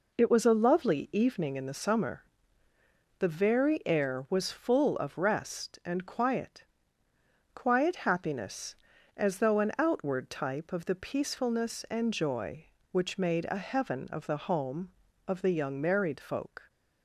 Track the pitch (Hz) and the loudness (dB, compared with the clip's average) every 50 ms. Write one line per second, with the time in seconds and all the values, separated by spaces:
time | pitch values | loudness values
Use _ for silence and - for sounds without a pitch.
0 | _ _ _ - 233 220 233 226 - 233 226 214 220 240 302 349 - 233 160 139 | _ _ _ 2 4 6 6 6 8 6 6 8 6 6 6 6 4 2 0 0
1 | - - - 202 226 254 - - 170 139 135 135 131 131 139 - - 202 220 233 | -2 -2 0 2 2 2 2 0 -2 -2 -2 -4 -4 -6 -8 -4 -2 0 0 2
2 | 170 120 85 - _ _ _ _ _ _ _ _ _ _ _ _ _ _ _ _ | 0 -2 -4 -8 _ _ _ _ _ _ _ _ _ _ _ _ _ _ _ _
3 | _ _ _ _ 190 175 156 156 202 214 233 254 269 302 311 311 - - 170 156 | _ _ _ _ -2 -2 0 2 2 4 4 4 4 2 2 0 0 2 2 2
4 | 139 135 127 131 139 _ 185 190 185 - - - - - 240 269 302 226 143 - | 2 0 -2 -4 -4 _ 0 0 0 -2 -8 -6 0 2 4 4 4 2 2 0
5 | - 143 - - 175 208 208 127 - - - - - - - - _ 175 175 185 | -2 -4 -4 0 2 2 2 0 -2 -8 -12 -12 -12 -14 -14 -12 _ -4 -4 -4
6 | 180 - - - 233 262 254 170 - - _ - _ _ _ _ _ _ _ _ | -4 -6 -4 -2 0 0 0 -2 -4 -8 _ -20 _ _ _ _ _ _ _ _
7 | _ _ _ _ _ _ _ _ _ _ _ - - 247 240 254 285 349 359 - | _ _ _ _ _ _ _ _ _ _ _ -4 0 2 2 4 4 2 0 -2
8 | - 220 180 175 - 160 143 123 101 95 - - - - - _ _ _ _ - | -2 -2 -2 0 -2 -4 -4 -4 -6 -8 -10 -12 -12 -14 -16 _ _ _ _ -20
9 | _ _ _ - 208 202 185 - 233 220 214 208 208 208 - - 311 330 320 - | _ _ _ -2 0 0 0 2 2 2 2 2 0 0 0 0 0 0 0 0
10 | - 143 135 127 131 _ - - 151 135 135 147 160 - 190 175 170 - 185 180 | -2 -2 -2 -2 -4 _ -6 -4 -4 -4 -4 -6 -6 -6 -8 -6 -2 -4 -4 -4
11 | - - - 277 285 - - - 262 240 233 226 233 233 - - - - - 226 | -4 -4 -2 -2 -2 -2 -4 -4 -2 -2 0 -2 -2 -4 -6 -12 -10 -6 -4 -2
12 | 233 233 208 - 160 147 127 117 101 80 - 156 - _ _ _ _ _ - 185 | -2 -2 0 0 -2 0 0 -2 -4 -6 -8 -12 -18 _ _ _ _ _ -2 -2
13 | 180 - - - 185 175 165 170 - - - 202 185 - - 269 254 - 131 131 | -2 -2 -4 -2 0 0 0 0 0 -2 -6 -6 -6 -2 -2 -2 -2 -2 -4 -6
14 | 123 - - 156 - - 151 147 - - 185 156 135 131 135 165 185 180 _ _ | -6 -8 -8 -8 -4 -4 -4 -4 -2 -2 -2 0 0 -4 -6 -6 -8 -10 _ _
15 | _ _ _ _ _ - 190 180 - 190 180 156 143 135 139 135 143 170 190 202 | _ _ _ _ _ -6 -6 0 0 0 0 0 -2 -2 -4 -2 0 0 2 2
16 | 202 165 127 - - - 143 117 - - _ - - _ _ _ _ _ _ _ | 0 0 -4 -6 -8 -6 -6 -6 -6 -8 _ -20 -20 _ _ _ _ _ _ _